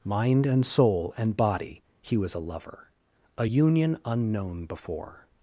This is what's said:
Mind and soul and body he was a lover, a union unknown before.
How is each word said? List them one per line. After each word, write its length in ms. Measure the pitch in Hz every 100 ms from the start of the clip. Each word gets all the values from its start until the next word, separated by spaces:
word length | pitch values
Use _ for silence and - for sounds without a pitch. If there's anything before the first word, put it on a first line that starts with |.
Mind 440 | 101 101 120 131 139
and 180 | 131
soul 480 | 127 - 120 92 82 -
and 200 | 110 104
body 460 | 110 92 73 76 _ _
he 160 | - 117
was 160 | 92
a 60 | 87
lover, 520 | 82 82 - - - _ _ _ _ -
a 80 |
union 560 | 113 127 156 160 160 160
unknown 600 | 120 117 110 107 95 87
before. 640 | 82 90 - 78 - - _ _